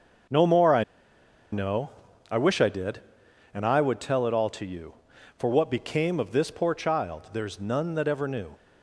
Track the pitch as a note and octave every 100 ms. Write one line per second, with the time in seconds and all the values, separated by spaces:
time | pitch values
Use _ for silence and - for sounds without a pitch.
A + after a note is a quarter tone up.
0 | _ _ _ C#3+ E3+ E3+ E3+ C3 G#2+ _
1 | _ _ _ _ _ G2+ G2 G#2 D3 -
2 | _ _ _ A2+ D#3 - A2 F#2+ F#2 -
3 | - _ _ _ _ G#2 G#2+ C#3 C#3+ A#2
4 | - C3+ A#2+ A2+ G#2+ - G2 F2+ D#2+ -
5 | _ - - _ B2 C3+ D#3 B2 - D#3
6 | E3 F3 G2 B2 D#3+ - E3+ D#3+ E3 D#3+
7 | F#2+ D#2+ - G#2+ G#2+ F#2+ G2+ B2+ E3+ D#3+
8 | D3 C#3+ C#3 C3 E2+ C#2+ _ _